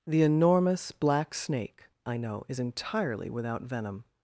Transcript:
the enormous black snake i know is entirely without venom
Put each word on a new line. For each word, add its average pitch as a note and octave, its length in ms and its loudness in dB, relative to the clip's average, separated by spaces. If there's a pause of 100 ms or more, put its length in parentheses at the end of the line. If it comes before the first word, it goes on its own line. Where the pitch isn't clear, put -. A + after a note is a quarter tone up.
the D#3+ 160 4
enormous F3+ 680 4
black D3 440 0
snake - 500 -6 (220)
i A#2+ 100 -4
know A2+ 300 -6
is B2+ 120 -6
entirely B2 720 -4
without A#2 340 -4
venom A2+ 420 -8 (180)